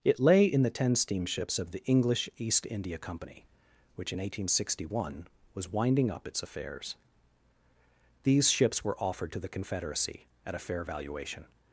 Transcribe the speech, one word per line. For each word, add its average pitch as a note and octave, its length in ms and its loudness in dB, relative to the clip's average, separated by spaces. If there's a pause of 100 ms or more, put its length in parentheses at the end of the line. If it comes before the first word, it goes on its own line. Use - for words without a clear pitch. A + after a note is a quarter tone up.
It - 160 2
lay F3+ 260 8
in C#3 180 4
the A#2 80 4
ten B2 240 2
steamships - 640 -2
of F2 120 -6
the F#2+ 140 -8
English B2 420 4 (120)
East A2+ 280 0
India F#2 300 -4
Company, - 480 -10 (500)
which - 160 -6
in F#2 80 -4
eighteen G2 280 -4
sixty - 500 -2
one E2 300 -6 (260)
was F2 180 -8
winding B2+ 380 4
up - 180 -8
its - 140 -6
affairs. C#2+ 540 -10 (1300)
These C#3 260 6
ships - 340 2
were - 160 -4
offered F#2 340 -4
to G#2 60 -6
the F#2 100 -8
Confederacy - 760 -6 (220)
at F2 80 -6
a F2 60 -6
fair F2 240 -6
valuation. D2 640 -8 (260)